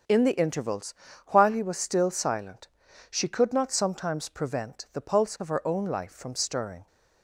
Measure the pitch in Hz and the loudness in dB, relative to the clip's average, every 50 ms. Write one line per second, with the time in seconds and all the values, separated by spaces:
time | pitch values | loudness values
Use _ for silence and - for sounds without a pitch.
0 | _ - 208 226 247 262 - - 165 156 - 156 117 113 104 101 - - - _ | _ 2 4 4 4 4 4 2 0 0 0 -4 -2 -2 -4 -4 -6 -14 -16 _
1 | - - - - _ - - 196 202 214 220 226 214 185 180 - - - - 180 | -20 -20 -20 -20 _ 4 8 8 8 8 4 0 -4 -4 -4 -6 -4 0 2 2
2 | 180 180 180 - - 151 117 107 101 95 - - - _ _ _ _ _ - - | 2 2 0 -2 -2 0 -2 -2 -4 -10 -16 -18 -20 _ _ _ _ _ -20 -20
3 | - _ - - - - - - 247 240 254 262 269 262 - - 208 190 180 - | -20 _ -4 -4 -4 -2 2 2 2 2 2 -2 -2 0 -2 -2 -2 -2 -2 -4
4 | - 170 156 156 - - _ - 156 131 139 127 110 117 - - - _ _ 143 | -4 -4 -4 -4 -6 -10 _ -8 -6 -4 -4 -6 -6 -6 -12 -16 -18 _ _ -10
5 | _ - 196 208 220 208 - - 185 160 160 - - 160 170 190 202 190 131 98 | _ 2 2 2 2 2 -4 -12 -6 -4 -4 -2 -2 -2 -2 -2 -2 -4 -4 -4
6 | 90 - - - - 127 123 - - - - 127 113 101 92 87 98 _ _ _ | -6 -8 -16 -14 -12 -10 -6 -6 -6 -4 -4 -6 -6 -6 -10 -16 -18 _ _ _
7 | _ _ _ _ | _ _ _ _